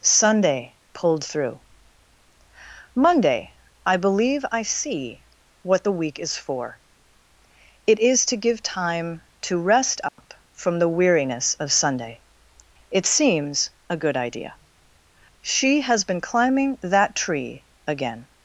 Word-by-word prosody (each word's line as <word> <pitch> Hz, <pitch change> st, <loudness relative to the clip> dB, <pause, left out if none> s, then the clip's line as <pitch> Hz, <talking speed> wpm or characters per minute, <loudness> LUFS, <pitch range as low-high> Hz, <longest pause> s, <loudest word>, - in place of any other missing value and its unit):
Sunday 190 Hz, -, +4 dB, 0.2 s
Pulled 160 Hz, -4 st, 0 dB
through. 150 Hz, -, -5 dB, 1.4 s
Monday 335 Hz, +8 st, +3 dB, 0.3 s
I 185 Hz, 0 st, +3 dB
believe 220 Hz, +9 st, +1 dB
I 230 Hz, 0 st, -2 dB
see 205 Hz, -, -4 dB, 0.4 s
what 185 Hz, 0 st, +1 dB
the 205 Hz, -, 0 dB
week 160 Hz, -6 st, -5 dB
is 165 Hz, -, -4 dB
for: 130 Hz, -4 st, -8 dB, 1.1 s
it 220 Hz, -1 st, +5 dB
is 245 Hz, +2 st, +5 dB
to 245 Hz, -5 st, -1 dB
give 235 Hz, -1 st, 0 dB
time 170 Hz, -2 st, -4 dB, 0.2 s
to 180 Hz, -, -2 dB
rest 210 Hz, +9 st, +3 dB
up -, -, -9 dB, 0.2 s
from 180 Hz, -2 st, -3 dB
the 170 Hz, 0 st, +2 dB
weariness 165 Hz, -8 st, +2 dB
of 145 Hz, -2 st, -2 dB
Sunday. 120 Hz, -6 st, +1 dB, 0.7 s
It 190 Hz, -2 st, +1 dB
seems 150 Hz, -, +3 dB, 0.2 s
a 175 Hz, -, -3 dB
good 150 Hz, -3 st, -2 dB
idea.... 120 Hz, -2 st, -7 dB, 0.9 s
She 275 Hz, +2 st, +3 dB
has 235 Hz, -6 st, +2 dB
been 185 Hz, -2 st, -4 dB
climbing 260 Hz, +6 st, +1 dB
that 200 Hz, +3 st, +2 dB
tree 140 Hz, -6 st, -4 dB, 0.2 s
again. 135 Hz, -4 st, -5 dB
180 Hz, 125 wpm, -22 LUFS, 145-225 Hz, 1.4 s, it